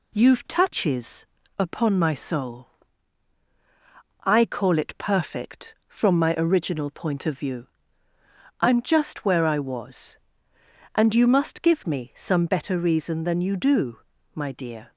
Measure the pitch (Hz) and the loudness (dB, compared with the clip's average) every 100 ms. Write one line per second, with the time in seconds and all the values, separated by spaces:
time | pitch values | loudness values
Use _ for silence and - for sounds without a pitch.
0 | _ 208 247 254 - - 370 - 165 127 | _ 4 6 4 0 0 0 0 -2 -2
1 | 117 - - _ _ - 180 - 226 190 | -4 -12 -14 _ _ -4 -4 0 2 2
2 | 165 147 - 156 127 120 - _ _ _ | 2 0 -4 -4 -4 -12 -20 _ _ _
3 | _ _ _ _ _ _ _ _ _ - | _ _ _ _ _ _ _ _ _ -20
4 | _ _ 196 220 233 - 190 160 - - | _ _ 2 2 2 0 2 2 -2 -8
5 | - 190 - - - - - - _ - | -2 -2 -2 -8 -10 -14 -18 -18 _ 0
6 | 208 175 165 165 165 180 175 156 147 - | 2 4 2 0 0 0 0 -4 -4 -6
7 | 160 143 165 139 139 127 120 _ _ _ | -6 -4 -4 -4 -6 -8 -12 _ _ _
8 | _ _ _ _ - _ 233 240 - - | _ _ _ _ -20 _ 2 2 2 0
9 | 294 - 202 175 160 151 135 127 110 - | 0 -4 0 2 2 0 -4 -8 -10 -12
10 | - - _ _ _ _ _ _ - - | -14 -14 _ _ _ _ _ _ -6 2
11 | 220 226 240 262 285 - 339 330 - 139 | 2 4 4 4 0 0 0 2 -2 -4
12 | 120 - - 180 170 175 - 180 170 160 | -6 -16 0 0 2 -2 -2 -2 0 0
13 | - 160 165 175 180 196 269 269 127 117 | -2 -4 -2 -2 -2 -2 0 2 0 -8
14 | _ _ _ 156 143 127 127 113 110 | _ _ _ -8 -6 -6 -10 -10 -14